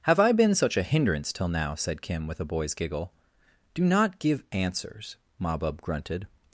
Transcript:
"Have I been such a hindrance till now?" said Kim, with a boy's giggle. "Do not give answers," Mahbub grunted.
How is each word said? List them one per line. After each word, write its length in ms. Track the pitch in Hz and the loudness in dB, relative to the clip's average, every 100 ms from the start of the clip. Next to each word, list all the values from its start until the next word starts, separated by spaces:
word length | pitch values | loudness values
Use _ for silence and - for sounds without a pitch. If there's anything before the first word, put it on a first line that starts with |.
"Have 160 | - 165 | 4 4
I 120 | 214 | 6
been 240 | 226 220 | 6 4
such 220 | 196 123 - | 4 2 2
a 60 | |
hindrance 480 | 90 156 123 76 71 | 2 2 2 0 -4
till 160 | - 90 | -4 -2
now?" 280 | 82 76 | 0 -2
said 260 | 73 - 78 | -4 -6 -6
Kim, 240 | - 85 | -6 -6
with 140 | 78 80 | -4 -6
a 60 | |
boy's 280 | 78 80 76 | -4 -2 -4
giggle. 380 | - 82 76 87 _ _ _ _ _ _ | -4 -6 -4 -8 _ _ _ _ _ _
"Do 100 | - | 0
not 340 | 180 190 214 - | 2 4 2 0
give 260 | 151 139 - | 0 0 -2
answers," 640 | 95 92 - - - - - _ _ | -2 -2 -4 -10 -14 -16 -18 _ _
Mahbub 440 | 85 80 80 76 | -4 -2 -2 -4
grunted. 440 | - 78 - 90 95 _ _ | -6 -6 -4 -6 -8 _ _